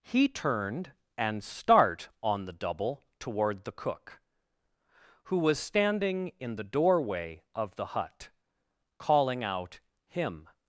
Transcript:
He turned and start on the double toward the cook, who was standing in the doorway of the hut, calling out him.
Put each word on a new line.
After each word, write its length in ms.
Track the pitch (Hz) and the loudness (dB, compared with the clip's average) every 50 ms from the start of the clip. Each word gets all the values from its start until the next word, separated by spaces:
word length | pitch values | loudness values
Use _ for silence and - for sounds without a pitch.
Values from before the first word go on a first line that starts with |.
He 260 | _ - - 254 269 | _ 0 2 2 2
turned 640 | 269 - - - 151 123 107 101 98 110 160 185 - - _ _ _ _ | 2 0 -2 -2 0 0 0 -2 -4 -4 -6 -8 -10 -14 _ _ _ _
and 260 | - 113 107 107 104 101 | -4 -2 -2 -2 -4 -8
start 640 | - - - - - 226 208 131 95 85 - - - _ _ | -10 -14 -6 4 6 8 8 8 6 2 -6 -12 -18 _ _
on 240 | - 110 101 101 95 | -2 0 0 0 -2
the 80 | 92 85 | -8 -8
double 500 | 85 - 87 87 80 98 117 143 - _ _ _ _ | -4 -4 -4 -2 -2 -2 -4 -4 -6 _ _ _ _
toward 440 | - 131 107 104 107 107 104 95 - | -10 -6 -2 0 0 0 0 -4 -10
the 80 | - | -14
cook, 500 | - - - 120 85 - _ - - - _ _ _ _ _ _ _ _ _ _ _ _ _ _ _ - - - _ _ _ | -12 -6 -6 -6 -6 -6 _ -20 -20 -20 _ _ _ _ _ _ _ _ _ _ _ _ _ _ _ -20 -20 -20 _ _ _
who 120 | - 190 | -2 -2
was 220 | 180 160 156 151 - | 2 4 2 2 2
standing 720 | - - - 208 202 208 208 208 202 196 185 185 185 175 _ _ | -4 0 2 2 2 2 2 0 0 -2 -2 -2 -4 -6 _ _
in 160 | 127 120 | -8 -8
the 100 | 113 101 | -6 -6
doorway 800 | 104 98 - 139 160 185 185 170 139 104 95 87 85 82 80 82 _ _ _ | -8 -4 0 2 4 4 4 4 2 -2 -2 -4 -4 -6 -10 -14 _ _ _
of 220 | 113 107 98 _ | -6 -6 -6 _
the 120 | - 101 | -8 -8
hut, 420 | - - 117 85 - _ _ - - _ _ _ _ _ _ _ _ _ _ _ _ _ _ | -4 -4 -4 -4 -6 _ _ -20 -20 _ _ _ _ _ _ _ _ _ _ _ _ _ _
calling 460 | - - 151 147 139 131 127 123 117 | 0 2 4 4 4 2 0 -2 -2
out 360 | 101 95 92 90 90 - - _ _ _ _ _ | -2 -2 -4 -6 -8 -14 -20 _ _ _ _ _
him. 420 | _ - 175 165 117 85 78 78 - _ _ _ | _ -6 -4 -4 -4 -6 -8 -16 -20 _ _ _